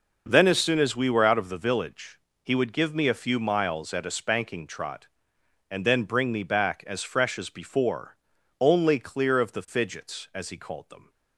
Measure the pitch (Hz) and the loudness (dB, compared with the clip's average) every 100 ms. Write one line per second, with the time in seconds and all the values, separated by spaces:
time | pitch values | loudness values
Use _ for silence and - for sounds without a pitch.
0 | _ _ - 131 185 165 - 160 139 117 | _ _ 4 6 6 4 2 2 2 0
1 | 127 117 110 113 92 92 117 120 82 - | 0 4 4 4 0 -4 -2 -2 -4 -10
2 | - - _ _ - 127 123 143 160 156 | -20 -20 _ _ -2 0 0 -2 -2 0
3 | 143 110 123 123 110 104 95 80 76 90 | 0 0 -2 0 2 0 0 -4 -6 -6
4 | 87 - - 117 113 92 76 - 78 65 | -6 -6 -2 -2 -2 -10 -12 -10 -10 -10
5 | - _ _ _ _ _ _ 98 98 127 | -18 _ _ _ _ _ _ -2 0 0
6 | 98 117 131 110 90 104 95 85 - 98 | 0 -2 0 -4 0 0 0 -4 -10 -10
7 | - 135 127 - 90 - 85 139 120 73 | -6 -2 -2 -2 -10 -14 -4 0 0 -2
8 | - _ _ _ _ _ 135 175 160 143 | -10 _ _ _ _ _ 4 4 4 2
9 | - 135 135 131 113 104 - 123 107 80 | -2 -2 0 2 0 -4 -4 -2 -2 -6
10 | - - - 95 90 92 - 78 - - | -14 -16 -12 -10 -10 -12 -12 -14 -14 -20
11 | _ _ _ | _ _ _